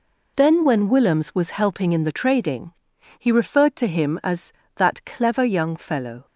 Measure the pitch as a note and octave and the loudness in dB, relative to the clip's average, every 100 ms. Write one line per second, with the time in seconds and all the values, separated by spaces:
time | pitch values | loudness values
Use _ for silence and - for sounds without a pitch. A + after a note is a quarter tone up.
0 | _ _ _ - C#4+ E4+ D#4 A3 G3+ C4+ | _ _ _ 2 4 4 4 2 2 2
1 | A3 D#3 D#3 F3+ E3+ - G#3 - F3+ E3 | 2 0 -2 -4 -4 -2 -2 0 -2 0
2 | D#3 - C4 C4+ F3 B2+ E3+ _ _ _ | -2 -2 0 0 -2 -6 -10 _ _ _
3 | _ _ B3 A#3 G3+ - D4 - A3 E3 | _ _ 0 0 2 2 2 0 -4 0
4 | D3 D#3+ - F3+ - _ _ - F#3 - | -2 -2 -4 -6 -8 _ _ -2 -2 -2
5 | - - A#3 A#3 B3 F#3 E3 E3 - D3 | -20 -2 -2 0 -2 0 -2 -6 -6 -6
6 | B2 A#2+ _ | -6 -12 _